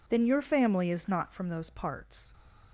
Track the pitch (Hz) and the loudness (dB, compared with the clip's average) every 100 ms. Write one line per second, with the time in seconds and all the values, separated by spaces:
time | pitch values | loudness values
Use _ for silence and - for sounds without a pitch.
0 | - 233 233 277 277 294 240 185 180 175 | 0 2 4 2 2 4 4 4 0 -2
1 | - 180 - - 180 165 160 - 165 127 | -2 -2 -4 -6 -6 -6 -8 -6 -6 -6
2 | - - - - - - - | -12 -16 -16 -20 -20 -20 -20